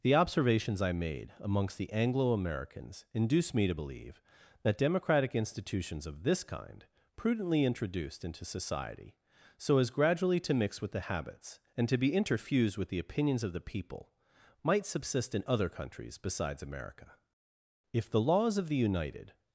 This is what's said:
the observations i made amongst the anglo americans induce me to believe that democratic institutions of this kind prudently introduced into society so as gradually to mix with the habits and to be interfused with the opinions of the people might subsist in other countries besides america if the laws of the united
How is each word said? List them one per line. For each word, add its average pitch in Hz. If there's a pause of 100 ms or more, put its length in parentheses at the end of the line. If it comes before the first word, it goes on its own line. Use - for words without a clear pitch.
the 127
observations 120
i 92
made 80
amongst 101
the -
anglo 123
americans 76
induce 117
me 104
to 87
believe 67 (420)
that 104
democratic 147
institutions 95
of 76
this 156
kind - (320)
prudently 180
introduced 95
into 85
society 62 (400)
so 139
as 123
gradually 175
to 151
mix 107
with 104
the 98
habits - (180)
and 120
to 127
be 131
interfused 127
with 95
the 92
opinions 135
of 92
the 85
people - (520)
might 196
subsist -
in 101
other 104
countries 60
besides 73
america 69 (800)
if 117
the 113
laws 196
of 180
the 151
united 87 (180)